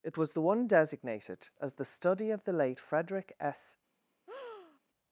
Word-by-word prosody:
It 160 - -8
was 160 -2 +1
the 160 - -1
one 205 +9 +4
designated 130 - +2
as 140 -2 -5
the 140 - -6
study 185 - +1
of 215 -1 -3
the 195 - 0
late 135 -5 +1
Frederick 175 +5 -3
S - - -4
160 Hz, 155 wpm, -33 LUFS, 140-195 Hz, -, one